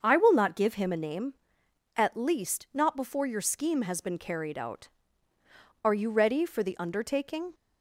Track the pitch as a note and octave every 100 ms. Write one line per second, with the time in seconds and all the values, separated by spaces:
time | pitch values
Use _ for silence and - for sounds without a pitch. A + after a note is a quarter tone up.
0 | A3 D#4 A4+ D4+ G3 E3+ G#3 G3+ F#3+ E3+
1 | D#3 D#3+ C4 - _ _ _ _ _ -
2 | G#3+ - B3+ D#4 F#3 - - C4+ D#4 C4+
3 | B3+ C#4+ C#4 G#3+ - - D#4 D#4 F#3+ F3+
4 | F#3+ F3 - E3+ D#3 D3 A#2 - - _
5 | _ _ _ _ _ - - _ A3 G#3
6 | A3 A3 G#3+ C4+ E4+ - F#3+ - F3 F#3+
7 | A#3 C#4 C#4 D#4 F4+ - _ _